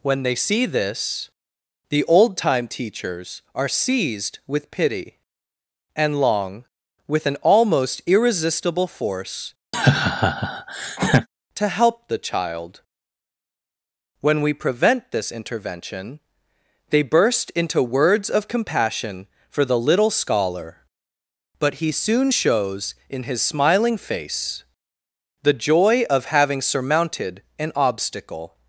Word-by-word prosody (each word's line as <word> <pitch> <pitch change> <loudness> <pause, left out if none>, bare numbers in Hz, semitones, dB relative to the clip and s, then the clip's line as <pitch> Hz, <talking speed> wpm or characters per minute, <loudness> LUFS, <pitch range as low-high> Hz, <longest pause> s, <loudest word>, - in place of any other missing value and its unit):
When 135 -1 -1
they 125 -1 0
see 215 - +2
this, - - -3 0.6
the 145 -1 +2
old 190 +5 +6
time 125 -8 0
teachers 95 -7 -8
are 135 +1 -1
seized 125 - 0
with 145 +1 -4
pity, - - -3 0.8
and 150 -2 0
long, 105 -2 0 0.4
with 155 0 -1
an 140 - 0
almost 180 - +3
irresistible 180 -4 +2
force, 95 - -7 2.0
to 210 0 0
help 235 +4 +1
the - - -2
child. 85 0 -6 1.4
When 150 +1 +2
we 150 0 +2
prevent 150 - +1
this - - -4
intervention, 110 - -9 0.7
they 150 0 +5
burst 175 - +3
into 170 -2 0
words 150 - +2
of 210 - -1
compassion 110 - -2 0.2
for 145 - 0
the 125 -2 +1
little 180 - +3
scholar, 90 - -2 0.8
but 145 -2 +1
he 160 -1 -2
soon 240 - +1
shows 100 - 0
in 130 -2 -7
his 120 -1 -2
smiling 195 +11 +3
face - - -5 0.8
the 145 - +5
joy 180 - +4
of 135 -1 +1
having 145 -2 +2
surmounted 135 - -1 0.2
an 155 +1 -4
obstacle. 125 - -2
145 Hz, 110 wpm, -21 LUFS, 115-185 Hz, 2.0 s, old